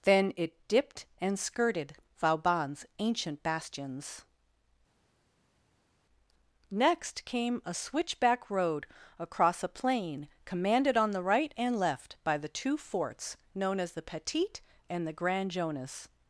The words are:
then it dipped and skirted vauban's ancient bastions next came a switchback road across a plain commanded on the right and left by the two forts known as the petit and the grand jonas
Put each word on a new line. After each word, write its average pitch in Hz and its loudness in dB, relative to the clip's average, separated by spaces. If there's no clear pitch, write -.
then 196 6
it - -6
dipped - 0
and 196 -2
skirted 196 -2
vauban's 160 0
ancient 208 -2
bastions 139 -6
next 277 0
came 240 -2
a 170 -6
switchback 247 0
road 170 0
across 170 2
a 175 -4
plain 175 -2
commanded 226 2
on 214 4
the 190 -2
right 226 2
and 240 0
left 165 -2
by 151 2
the 151 -6
two 285 -2
forts - -6
known 190 0
as 180 -2
the 160 -8
petit 311 -2
and 175 -2
the 160 -4
grand 185 -2
jonas 156 -4